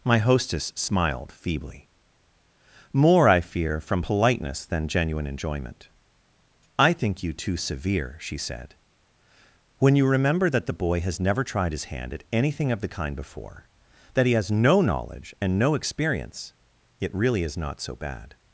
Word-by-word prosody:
My 120 Hz, -2 st, +5 dB
hostess 125 Hz, -, +2 dB
smiled 85 Hz, -9 st, -1 dB
feebly; -, -, -8 dB, 1.0 s
more, 160 Hz, +4 st, +7 dB
I 90 Hz, -, +8 dB
fear, 85 Hz, -3 st, -3 dB
from 90 Hz, +3 st, -2 dB
politeness 100 Hz, -, +1 dB
than 80 Hz, -2 st, -3 dB
genuine 80 Hz, -3 st, -1 dB
enjoyment. 70 Hz, -2 st, -8 dB, 0.9 s
"I 160 Hz, -, +7 dB
think 105 Hz, -, -3 dB
you 85 Hz, -3 st, -4 dB
too 90 Hz, -4 st, -4 dB
severe," 85 Hz, -3 st, -3 dB
she -, -, -8 dB
said. -, -, -8 dB, 1.0 s
"When 135 Hz, +1 st, +6 dB
you 135 Hz, -1 st, +5 dB
remember 140 Hz, +7 st, +3 dB
that 125 Hz, -5 st, -1 dB
the -, -, -5 dB
boy 85 Hz, -1 st, 0 dB
has 90 Hz, 0 st, -4 dB
never 100 Hz, +9 st, +1 dB
tried 90 Hz, -9 st, -2 dB
his 75 Hz, -, -5 dB
hand 65 Hz, 0 st, -9 dB
at -, -, -11 dB
anything 140 Hz, +3 st, 0 dB
of 115 Hz, -, -2 dB
the 100 Hz, -, -4 dB
kind 75 Hz, -8 st, -6 dB
before, -, -, -14 dB, 0.5 s
that 130 Hz, -1 st, +4 dB
he 125 Hz, -, +4 dB
has 110 Hz, -4 st, +1 dB
no 125 Hz, -, +5 dB
knowledge 70 Hz, -, -3 dB
and 95 Hz, 0 st, +1 dB
no 140 Hz, +6 st, +4 dB
experience, 150 Hz, +2 st, -3 dB, 0.5 s
it -, -, -4 dB
really 110 Hz, -2 st, +1 dB
is 80 Hz, +2 st, -6 dB
not 75 Hz, -4 st, -7 dB
so -, -, -6 dB
bad." -, -, -11 dB
95 Hz, 160 wpm, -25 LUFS, 80-130 Hz, 1.0 s, I